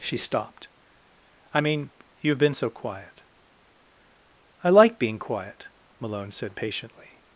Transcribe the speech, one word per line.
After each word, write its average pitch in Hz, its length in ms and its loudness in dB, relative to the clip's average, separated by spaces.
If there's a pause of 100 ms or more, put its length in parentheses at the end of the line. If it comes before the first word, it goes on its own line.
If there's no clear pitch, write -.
She - 160 -6
stopped. - 500 -4 (840)
"I 151 80 2
mean, 151 300 -2 (280)
you've 147 200 0
been 143 160 4
so 123 160 -2
quiet." - 540 -12 (1400)
"I 175 60 2
like 220 280 8
being 110 220 -2
quiet," 101 480 -10 (320)
Malone 101 320 -8
said 104 260 -10
patiently. - 640 -10 (160)